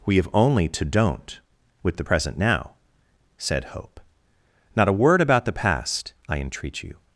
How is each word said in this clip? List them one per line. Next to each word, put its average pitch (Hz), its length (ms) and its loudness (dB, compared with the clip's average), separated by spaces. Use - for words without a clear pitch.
"We 101 120 2
have 90 160 2
only 110 360 4
to - 160 -4
don't 98 540 -2
with 87 140 -2
the 82 60 -6
present 80 360 -2
now," 92 380 -2
said - 280 -4
Hope. - 360 -16
"Not 101 140 4
a 98 40 2
word 147 280 4
about 135 240 2
the 104 80 -2
past, - 600 -2
I 76 100 -2
entreat 69 440 -8
you." - 140 -14